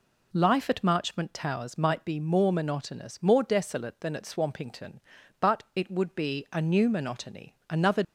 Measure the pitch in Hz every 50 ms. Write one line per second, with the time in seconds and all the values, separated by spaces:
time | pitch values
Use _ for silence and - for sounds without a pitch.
0 | _ _ _ _ _ _ - 175 175 185 226 180 - - - - - 180 170 175
1 | - - - - 165 - _ - - 151 131 123 120 123 - - 156 160 160 -
2 | _ 180 156 151 151 160 170 185 196 190 180 165 156 151 147 143 - - - -
3 | - 120 - - - 185 226 269 240 - 214 202 180 - - 131 117 117 _ _
4 | - 160 151 - - - - 175 160 147 135 - 151 120 - - - 95 - -
5 | _ _ - - - _ _ _ - 196 220 - - _ _ 185 185 - 185 180
6 | 190 170 _ - 156 143 139 139 139 _ - 165 156 160 175 196 220 240 220 175
7 | 139 123 123 - - - - - - - _ _ _ - 160 160 170 196 202 220
8 | 190 _